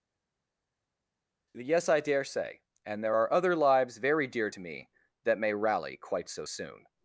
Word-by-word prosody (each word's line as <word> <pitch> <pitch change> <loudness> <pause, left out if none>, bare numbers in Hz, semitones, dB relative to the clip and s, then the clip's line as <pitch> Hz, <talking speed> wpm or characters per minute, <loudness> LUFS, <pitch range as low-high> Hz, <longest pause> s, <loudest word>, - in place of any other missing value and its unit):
Yes, 165 +9 0
I 150 - +5
dare 140 -2 0
say; 140 - -6 0.2
and 105 +1 -7
there 110 0 +1
are 110 0 +2
other 180 -1 +4
lives 130 -6 +4
very 145 +5 +2
dear 115 -4 -3
to 100 - -11
me 85 -3 -12 0.3
that - - +2
may 105 - 0
rally 105 +1 -1
quite - - -6
so - - -9
soon.' - - -10
130 Hz, 160 wpm, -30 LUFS, 110-150 Hz, 0.3 s, I